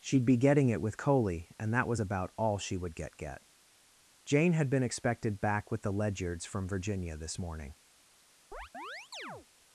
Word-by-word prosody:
She'd 135 -4 +3
be 130 - +7
getting 140 +1 +6
it 110 - 0
with 110 -2 -3
Coley 100 - +1
and 110 0 -2
that 125 0 +3
was 115 0 0
about 95 -4 -2
all 110 -2 +1
she 95 - -4
would 90 -2 -7
get - - -10
get. - - -11 0.9
Jane 155 +5 +5
had 155 -4 +2
been 135 -1 +3
expected 115 -3 -2
back 105 0 0
with 115 - -3
the 105 - -3
Ledyards 95 -4 -3
from 95 -4 -6
Virginia 95 -4 -4
this 80 +4 -7
morning. 80 -6 -9
105 Hz, 165 wpm, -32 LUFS, 90-120 Hz, 0.9 s, be